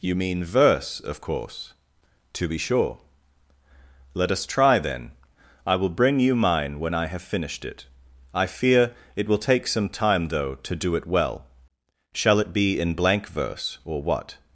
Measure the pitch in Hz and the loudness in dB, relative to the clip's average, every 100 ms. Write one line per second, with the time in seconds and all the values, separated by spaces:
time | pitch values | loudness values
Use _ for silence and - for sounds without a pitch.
0 | 92 90 92 90 85 113 143 76 - - | 0 0 0 -2 0 4 6 4 -2 -10
1 | - 73 - 71 57 - - _ _ _ | -10 -10 -6 -6 -6 -14 -18 _ _ _
2 | _ _ _ - 85 80 - 123 80 - | _ _ _ -6 -4 -4 0 0 0 -4
3 | _ _ _ _ _ _ _ - - - | _ _ _ _ _ _ _ -20 -20 -20
4 | - 90 90 95 - - 135 117 73 64 | -12 -2 0 -2 -4 2 4 4 0 -6
5 | 58 - _ _ _ _ - 92 95 85 | -12 -20 _ _ _ _ -2 0 0 2
6 | 127 139 127 120 98 82 71 71 82 85 | 2 4 2 4 2 2 -2 -4 -4 -2
7 | 80 90 - 98 73 - 65 - - - | -4 -6 -4 -4 -4 -8 -12 -12 -20 -20
8 | - - - 90 95 - 127 127 120 - | -20 -20 -8 -4 -4 0 4 4 4 -2
9 | - - 107 104 - 127 - 113 98 - | -12 -6 0 0 2 0 0 -2 -2 0
10 | 107 95 82 76 69 67 - 85 90 82 | 0 2 0 -2 -4 -6 -8 -4 -2 -2
11 | - 87 71 57 - _ _ _ _ _ | 0 0 0 -4 -14 _ _ _ _ _
12 | _ - 110 104 101 95 101 82 85 82 | _ 0 4 4 2 2 2 2 0 2
13 | 90 101 101 78 60 - - - 82 76 | 2 2 -2 -6 -4 -6 -10 -10 -8 -6
14 | 76 78 - - _ | -2 -2 -4 -20 _